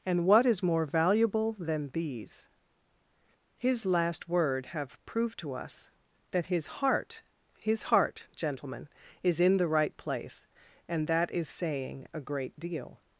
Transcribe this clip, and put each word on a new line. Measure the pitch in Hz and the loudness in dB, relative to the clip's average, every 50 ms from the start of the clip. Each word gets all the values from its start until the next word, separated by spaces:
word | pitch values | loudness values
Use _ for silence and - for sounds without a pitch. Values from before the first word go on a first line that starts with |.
| _ | _
And | 185 175 175 170 | 0 0 2 6
what | 180 202 226 254 | 6 6 6 6
is | 254 214 - - | 4 2 2 2
more | 175 165 165 160 | 2 2 2 0
valuable | 147 - 160 165 180 208 220 226 220 202 220 220 226 220 214 | 2 2 2 4 4 4 4 4 2 2 0 -2 -2 -4 -4
than | 175 151 156 151 147 135 - | -4 -2 -2 -2 -2 -2 -4
these, | 160 170 151 127 117 104 - - - - _ _ _ _ _ _ _ _ _ _ _ _ _ _ _ _ _ _ _ _ _ _ | -2 -2 -2 -4 -6 -8 -10 -14 -18 -20 _ _ _ _ _ _ _ _ _ _ _ _ _ _ _ _ _ _ _ _ _ _
his | _ - 254 262 226 - | _ 0 0 0 2 0
last | 190 180 175 170 170 170 - - | 2 2 2 2 0 -2 -4 -6
word | 170 170 180 165 143 131 131 131 | 0 2 2 2 2 2 -2 -4
have | - - 160 143 127 - _ _ | -4 -6 -6 -6 -6 -10 _ _
proved | - - 226 233 226 - - | -6 -2 -2 -2 -2 -4 -8
to | - 147 131 | -8 -6 -6
us | 123 - 143 - - - - _ _ _ _ _ _ _ _ | -6 -8 -10 -12 -14 -16 -18 _ _ _ _ _ _ _ _
that | - 180 165 | -4 -4 -2
his | - 180 170 156 | 0 -2 -2 -2
heart | - - - 277 269 214 120 - _ - - _ _ _ _ _ _ _ _ | -6 -8 -2 0 0 0 0 -2 _ -14 -16 _ _ _ _ _ _ _ _
his | - 214 220 220 - | -2 -2 -2 -2 2
heart, | - 233 202 151 - - - - _ _ | 4 4 4 4 2 -2 -12 -20 _ _
gentlemen | - - 151 139 131 - 135 123 117 151 - _ - - - - _ | -4 -2 -2 -2 -4 -6 -8 -8 -8 -10 -14 _ -20 -20 -20 -18 _
is | - 185 165 143 | 0 0 2 4
in | 175 185 196 | 6 6 6
the | 185 180 | 4 4
right | 160 156 156 156 - _ | 2 2 2 2 0 _
place, | - - 160 139 117 - 123 - - - _ _ _ - - _ _ _ | -8 -6 -4 -4 -4 -6 -10 -14 -16 -20 _ _ _ -20 -20 _ _ _
and | - 170 160 156 | -4 -2 -2 0
that | 151 165 165 170 - | 0 0 0 0 0
is | - 170 160 | -2 -4 -4
saying | - - - 180 160 147 139 131 135 131 135 127 - | -4 -4 -4 -4 -2 -2 -4 -4 -6 -8 -12 -14 -10
a | - 156 | -10 -10
great | 131 - 147 139 131 - _ - | -6 -4 -4 -4 -4 -6 _ -10
deal. | 156 175 175 139 120 - - _ _ _ _ | -8 -6 -6 -6 -8 -10 -16 _ _ _ _